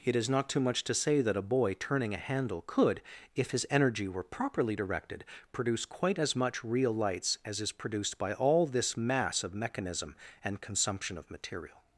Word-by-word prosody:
"It 125 -1 +2
is 120 +1 +2
not 135 0 +2
too 145 - +1
much 125 -3 +2
to - - 0
say 150 -2 +4
that 110 - +1
a - - 0
boy 100 -1 +2
turning 125 -5 -1
a - - -3
handle 125 -2 -3
could, - - +3 0.3
if - - 0
his 125 - 0
energy 130 -8 +3
were 95 -1 -6
properly 245 - -1
directed, 100 -5 -4 0.3
produce 120 -2 0
quite 180 0 -1
as 145 -4 +2
much 125 0 0
real 120 +1 +2
lights 105 -5 0
as 105 0 -4
is 105 - -1
produced 105 -3 -3
by 105 +1 -2
all 155 +9 +5
this 125 -5 +1
mass 125 +2 +1
of 95 - -7
mechanism 105 -5 -4 0.3
and 100 0 -4
consumption 100 -1 0
of - - -16
material." - - -11
115 Hz, 195 wpm, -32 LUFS, 100-130 Hz, 0.3 s, all